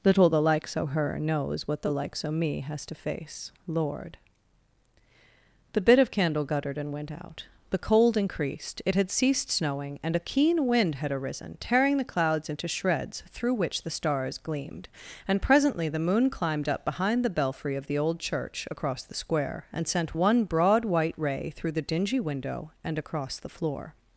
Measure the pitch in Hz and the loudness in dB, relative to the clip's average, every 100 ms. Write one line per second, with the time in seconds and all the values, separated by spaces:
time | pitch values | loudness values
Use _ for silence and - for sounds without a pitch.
0 | 196 190 175 156 156 156 - 160 156 151 | 6 8 6 6 4 2 0 -4 -2 0
1 | 143 139 151 156 143 147 - 151 151 139 | -2 -2 -2 0 -2 -4 -4 -2 -2 -2
2 | 147 - 151 160 160 147 139 151 - 156 | -4 -6 -4 0 0 -2 -6 -8 -10 -8
3 | - 156 151 - - _ - 160 151 147 | -6 -6 -10 -14 -16 _ -4 -2 -2 -4
4 | - - _ _ _ _ _ _ _ _ | -10 -16 _ _ _ _ _ _ _ _
5 | _ _ _ _ _ _ _ 214 190 254 | _ _ _ _ _ _ _ 2 6 8
6 | 254 - 170 151 143 147 143 139 147 143 | 6 2 2 0 0 -2 -2 -6 -6 -6
7 | 147 143 - - - _ _ 185 - 220 | -8 -10 -14 -16 -18 _ _ -4 4 6
8 | 233 214 202 - 143 - - - - 185 | 6 4 0 -2 -4 -4 -12 -4 0 2
9 | 185 - 254 262 - - 151 139 143 143 | 2 2 2 2 -2 -2 0 -2 -6 -4
10 | 165 170 - 269 311 339 262 240 185 135 | -2 -2 0 2 4 4 4 4 2 0
11 | 147 135 135 - - - - 247 277 277 | -2 -2 -4 -8 -12 -12 0 2 4 2
12 | 254 185 160 156 151 151 170 - 185 147 | 0 0 2 0 -2 -6 -4 -2 0 0
13 | 117 - - - 240 240 170 - 165 - | -2 -10 -14 -4 -2 0 0 -2 -6 -4
14 | 160 139 131 - - 151 135 - - - | -2 0 -2 -6 -4 -4 -6 -12 -16 -18
15 | - - - 196 - 285 285 196 160 156 | -20 -12 -2 0 4 6 6 2 -2 0
16 | 165 208 262 - 165 151 147 - - 139 | 2 4 2 0 -2 0 -2 -2 -4 -2
17 | 196 240 233 160 135 - 143 139 135 143 | 0 0 0 0 -2 -2 -4 -4 -2 0
18 | 156 170 - 135 123 - - - 147 131 | 0 -2 -4 -4 -4 -8 -10 -4 -4 -4
19 | - - - 160 139 - - - 165 180 | -8 -12 -2 0 0 -6 -8 -6 -2 -2
20 | 160 160 190 240 202 160 180 220 226 170 | -2 2 4 4 2 2 4 4 2 0
21 | 160 - 151 135 - - 165 156 139 160 | 0 -2 -4 -2 -6 -4 -2 -2 -2 -2
22 | 196 262 165 139 131 127 156 _ 160 156 | 0 0 -2 -4 -6 -8 -10 _ -4 -4
23 | - 156 131 - - - 160 135 - - | -4 -6 -6 -8 -12 -4 -4 -4 -10 -18
24 | _ | _